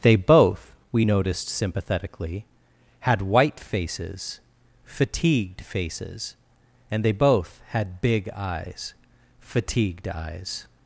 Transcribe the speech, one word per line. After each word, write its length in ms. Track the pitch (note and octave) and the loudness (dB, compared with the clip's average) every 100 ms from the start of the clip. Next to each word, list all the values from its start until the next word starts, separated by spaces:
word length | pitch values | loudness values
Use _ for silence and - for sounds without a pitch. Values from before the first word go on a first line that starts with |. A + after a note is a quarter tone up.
They 140 | A#2+ | 6
both, 580 | A2 F#2 D#3 G2 G2 - - _ | 4 8 8 8 2 -14 -20 _
we 140 | A#2 | 0
noticed 460 | G#2+ G2+ F#2+ F2+ - | 4 2 2 -4 -6
sympathetically, 960 | - G2 F2 - F2+ - - E2 F#2+ - _ _ _ _ _ | -4 -4 -4 -4 -4 -4 -10 -8 -8 -12 _ _ _ _ _
had 220 | - A2 | 0 0
white 360 | F#2+ A2+ D3 - | 4 4 4 -2
faces, 840 | - G#2 E2+ - F2 F#2 - - _ _ _ _ | -6 -4 -4 -6 -10 -10 -14 -16 _ _ _ _
fatigued 760 | - - C#3 - E3+ C#3+ F#2 F#2 | -20 -2 -2 2 2 2 -2 -10
faces, 720 | - G2 E2+ - F2+ G2+ - _ _ _ _ _ _ | -8 -6 -6 -8 -12 -12 -14 _ _ _ _ _ _
and 120 | A2 | 0
they 100 | A2 | 0
both 440 | G#2 C#3+ A2+ E2+ - - | 4 4 4 0 -14 -6
had 340 | A#2 G2+ F2+ | -4 -4 -2
big 260 | B2+ A2 F#2+ - | 0 0 -2 -8
eyes, 560 | F#2+ E2 F2+ - - - _ _ _ _ | -6 -6 -8 -14 -16 -18 _ _ _ _
fatigued 680 | - B2 - B2 G#2 E2+ F#2 | -4 -4 -2 -2 -2 -4 -10
eyes. 600 | E2 D#2+ E2+ F#2 - - _ | -8 -10 -12 -12 -14 -16 _